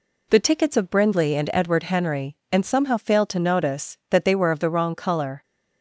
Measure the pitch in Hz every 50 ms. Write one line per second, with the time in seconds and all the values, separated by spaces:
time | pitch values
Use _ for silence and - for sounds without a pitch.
0 | _ _ _ _ _ _ 220 214 - - 311 311 320 294 - 247 190 - - 196
1 | 208 214 196 180 160 147 151 147 147 - - 180 180 165 170 165 165 170 185 180
2 | 175 165 147 139 135 139 - _ _ _ - 190 190 - - 262 285 269 247 214
3 | _ - 214 208 208 _ - 180 170 175 180 185 156 143 135 143 - - - _
4 | _ _ - 180 - 196 190 196 180 165 160 151 175 165 165 170 170 165 165 -
5 | - 190 175 160 143 135 135 147 _ _ _ _ _ _ _ _